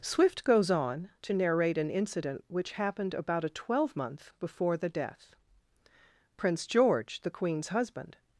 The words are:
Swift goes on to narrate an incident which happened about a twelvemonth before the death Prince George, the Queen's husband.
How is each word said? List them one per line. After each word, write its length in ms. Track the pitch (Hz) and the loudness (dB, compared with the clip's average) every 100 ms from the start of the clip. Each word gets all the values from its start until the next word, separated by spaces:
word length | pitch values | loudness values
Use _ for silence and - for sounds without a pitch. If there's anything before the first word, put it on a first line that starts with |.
Swift 400 | - - 370 - | -2 4 4 4
goes 280 | - 226 180 | 4 4 4
on 380 | 175 127 135 185 _ | 2 2 -4 -8 _
to 100 | - | -4
narrate 460 | 196 175 165 170 160 | 0 2 4 2 2
an 120 | 156 | 0
incident 540 | 190 208 175 147 139 _ | 0 -2 -2 -4 -6 _
which 260 | 180 180 | -6 -4
happened 400 | - 202 202 196 | -4 -4 -2 -4
about 320 | - 160 170 160 | -4 -2 -2 -2
a 40 | |
twelvemonth 800 | - - 247 302 - 123 - - _ | -6 -2 0 0 -2 -6 -8 -18 _
before 360 | 165 - 175 170 | -10 -2 0 0
the 140 | 180 | -2
death 460 | 165 127 - - _ _ _ _ _ _ _ - _ _ - | -4 -6 -8 -20 _ _ _ _ _ _ _ -20 _ _ -4
Prince 300 | 190 170 - | -2 -2 0
George, 560 | 233 254 131 110 - | 4 4 4 -2 -8
the 80 | 170 | -8
Queen's 400 | - 175 156 156 | -4 -2 -2 -2
husband. 480 | 214 233 - - - _ | -4 -4 -8 -14 -18 _